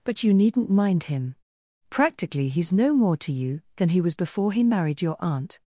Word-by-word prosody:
But 240 Hz, -2 st, -4 dB
you 210 Hz, -3 st, +4 dB
needn't 220 Hz, +4 st, +3 dB
mind 195 Hz, -4 st, +2 dB
him. 130 Hz, -4 st, -6 dB, 0.5 s
Practically 180 Hz, -, -1 dB
he's 170 Hz, +5 st, -2 dB
no 250 Hz, +10 st, +4 dB
more 220 Hz, -, +3 dB
to 150 Hz, -, -4 dB
you 130 Hz, +2 st, -5 dB, 0.2 s
than 185 Hz, -3 st, +2 dB
he 180 Hz, +2 st, +2 dB
was 170 Hz, -2 st, -1 dB
before 200 Hz, +5 st, -2 dB
he 240 Hz, +4 st, +1 dB
married 175 Hz, -11 st, +1 dB
your 165 Hz, -3 st, -1 dB
aunt.' 150 Hz, 0 st, -5 dB
180 Hz, 195 wpm, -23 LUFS, 150-210 Hz, 0.5 s, you